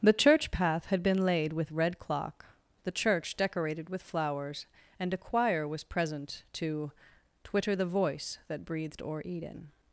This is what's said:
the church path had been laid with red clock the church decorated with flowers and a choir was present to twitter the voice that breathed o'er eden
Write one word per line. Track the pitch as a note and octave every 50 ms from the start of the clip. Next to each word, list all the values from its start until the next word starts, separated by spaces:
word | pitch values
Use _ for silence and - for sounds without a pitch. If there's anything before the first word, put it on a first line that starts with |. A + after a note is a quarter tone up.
| -
the | G#3 G#3+
church | - - D4 D4+ D#4 - -
path | - - F#3 E3 D#3+ E3+ -
had | - G3 F3+ F3
been | G3 F#3+ F#3+ F#3+
laid | F#3 F3+ E3 D#3 D#3 D#3+
with | D#3+ D#3+ -
red | D3+ D#3+ D#3+ F3 F3+ _
clock | - - D3+ C#3+ - - - _ - - - _ _ _ _ _ _
the | F3+
church | - - - A3+ G3+ E3+ D#3+ - -
decorated | - G3 F#3+ - F3+ D#3+ D#3 D#3 E3 D#3 F3
with | F#3 F#3
flowers | - - - E3 D#3 D3 C#3+ C#3+ C#3+ C#3+ D3 - - _ _ - - _ _
and | _ F#3 F3+ F#3
a |
choir | F#3 - - - A#3 A#3+ A#3 F#3 D#3 D3+
was | D3 D#3 D3+ -
present | _ - F3+ E3+ D#3 D3+ C#3+ C#3+ - - - - _ -
to | - E3 D#3 D#3 D3+ D3+ C#3+ - _ - - - _ _ _ _ _ _
twitter | - - G3+ - G#3+ G3+
the | F3+ F#3+
voice | F3 F3 G3 F#3+ D3+ C#3+ D3 - - - - _
that | _ D#3+ - E3+
breathed | - E3 D#3 D#3 D3+ - -
o'er | - - D#3 D#3 -
eden | F3+ F3+ E3+ D#3+ - - E3+ E3+ D3 _ _ _ _